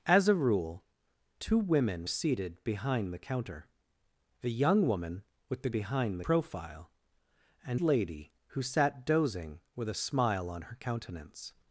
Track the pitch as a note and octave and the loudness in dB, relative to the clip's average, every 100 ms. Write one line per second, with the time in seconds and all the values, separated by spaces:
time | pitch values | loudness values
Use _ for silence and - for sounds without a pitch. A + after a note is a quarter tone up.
0 | - F#3 F#3+ F#3+ C3 G2+ E2 F2 _ _ | 6 6 6 4 4 4 0 -8 _ _
1 | _ _ _ _ - A3+ G3 D3+ A#2 F2 | _ _ _ _ 0 2 4 4 4 0
2 | E2+ - D#3+ A2 F2+ E2+ - G2+ B2+ B2+ | -6 -4 -2 0 -2 -4 -4 -2 -2 -2
3 | F#2+ F2 - B2+ A2+ D#2 - _ _ _ | -2 -6 -4 -4 -4 -10 -14 _ _ _
4 | _ _ _ _ B2 A#2 C#3+ G#3 D#3 F#2+ | _ _ _ _ -6 2 4 4 4 0
5 | E2+ F2+ _ _ _ C3 B2+ A2 F#2+ C3+ | -2 -8 _ _ _ -6 -2 -4 -2 -2
6 | A#2 F2+ F2 E3 - F2+ G#2+ D#2 E2 _ | -2 -2 0 0 0 -10 -12 -14 -18 _
7 | _ _ _ _ _ _ C#3 B2 E3 C3+ | _ _ _ _ _ _ -6 0 2 2
8 | F2 D2+ D2+ _ _ C#3 C3 D#3 C#3+ C3+ | 0 -6 -14 _ _ -6 -2 2 2 0
9 | B2+ D#3 D3 F#2 D#2+ D2+ _ - A2 G2+ | 0 2 2 -2 -8 -12 _ -6 -6 -4
10 | - C#3 A#2+ G2 F2+ F2 - A#2 B2+ A#2 | -2 2 2 2 -2 -8 -10 -8 -6 -6
11 | - F2 D2 - - _ _ | -6 -12 -12 -16 -18 _ _